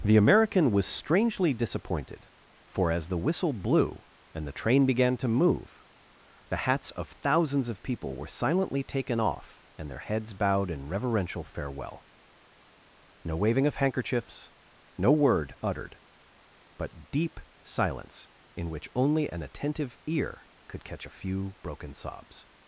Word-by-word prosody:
The 110 +1 +7
American 190 - +7
was 100 -2 +3
strangely 190 -2 +2
disappointed; 120 -1 -4 0.4
for 90 -3 0
as 85 0 -1
the 90 -2 -1
whistle 160 - +1
blew 100 -7 +1 0.3
and 80 -2 -6
the 70 - -7
train 135 +4 +5
began 125 -1 +4
to 125 - -2
move, 115 +2 +2 0.7
the - - -2
hats - - +2
of - - -7
thousands 140 -6 +1
of 110 -5 -7
people 90 - -5
were 75 +3 -7
silently 170 -4 +1
taken 135 -3 -2
off 110 - -2 0.2
and 75 -3 -9
their - - -9
heads 110 0 -3
bowed 100 -1 +1
in 70 -3 -7
reverential 100 - -1
farewell; 70 -1 -9 1.2
no 80 -1 -3
waving 115 - +4
of 150 - -1
handkerchiefs, 130 -3 -1 0.5
no 130 - +5
word 145 - +4
uttered, - - -5 0.8
but - - -9
deep 160 +3 -1 0.2
silence - - -3 0.3
in 85 -1 -5
which 75 -2 -8
only 145 +4 +2
an 85 -1 -6
attentive 145 - -5
ear 155 -2 -3 0.2
could - - -12
catch - - -10
a - - -12
few 95 +1 -5
broken - - -10
sobs. - - -10
120 Hz, 145 wpm, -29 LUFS, 95-145 Hz, 1.2 s, The